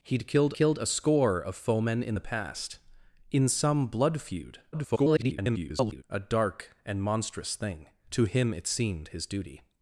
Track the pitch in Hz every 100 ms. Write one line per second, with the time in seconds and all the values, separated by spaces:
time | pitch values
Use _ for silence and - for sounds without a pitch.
0 | - 127 - 143 147 - 151 151 113 -
1 | 151 151 123 90 95 - - 110 113 113
2 | 120 104 - 113 85 - - - - -
3 | - _ - 139 131 - 151 147 123 110
4 | 147 156 - 87 - - _ 156 - 117
5 | 143 156 131 - 101 113 78 90 113 65
6 | - 101 98 113 104 - - _ - 101
7 | 101 110 107 - - - 104 82 71 _
8 | - - 113 127 120 85 - - 113 85
9 | 76 85 - 98 82 67 _ _